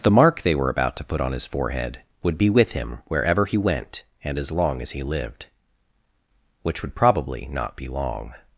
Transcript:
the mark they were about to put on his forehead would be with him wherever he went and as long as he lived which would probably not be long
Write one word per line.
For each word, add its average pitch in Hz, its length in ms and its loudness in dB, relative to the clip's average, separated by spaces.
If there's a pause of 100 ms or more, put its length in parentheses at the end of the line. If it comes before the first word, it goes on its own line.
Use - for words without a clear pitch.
the 110 80 6
mark 135 320 6
they 82 140 2
were 67 140 0
about 64 280 -2
to - 60 -10
put 76 160 -4
on 65 140 -2
his 62 120 -4
forehead 64 540 -4 (220)
would 82 160 0
be 104 120 4
with 113 220 4
him 60 360 -8
wherever 85 380 2
he 110 120 -2
went 95 460 -2 (200)
and 71 140 -4
as 71 140 -4
long 78 300 0
as 60 100 -4
he 69 120 -6
lived 69 440 -6 (1120)
which - 200 -4
would - 140 -10
probably 69 560 2
not 64 240 -6
be 65 140 -10
long 58 460 -6 (240)